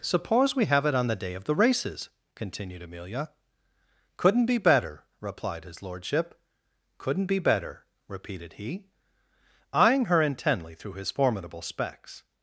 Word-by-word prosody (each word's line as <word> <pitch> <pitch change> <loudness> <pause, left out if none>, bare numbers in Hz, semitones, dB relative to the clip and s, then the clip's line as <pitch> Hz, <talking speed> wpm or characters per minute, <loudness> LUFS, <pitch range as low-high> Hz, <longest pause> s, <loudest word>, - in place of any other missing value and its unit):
'Suppose 235 +10 +2
we 245 -5 +3
have 140 -2 +3
it 150 - +2
on 125 -1 +2
the 115 -2 0
day 90 -4 -7
of 95 - -10
the 150 - 0
races?' 235 +9 +2 0.2
continued 90 -3 -9
Amelia. 90 - -8 0.9
'Couldn't 230 +6 +4
be 245 -1 +3
better,' 85 - +3 0.2
replied 80 -1 -7
his 85 +2 -15
lordship; 90 -1 -4 0.6
'couldn't 185 +8 -2
be 195 0 +1
better,' 190 - 0 0.2
repeated 85 -4 -11
he, 185 - -9 0.8
eyeing 265 -2 +6
her 175 -4 +4
intently 125 - 0
through 95 +5 -11
his 95 0 -4
formidable 100 -11 -1
specs. 85 - -7
125 Hz, 145 wpm, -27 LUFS, -, 0.9 s, eyeing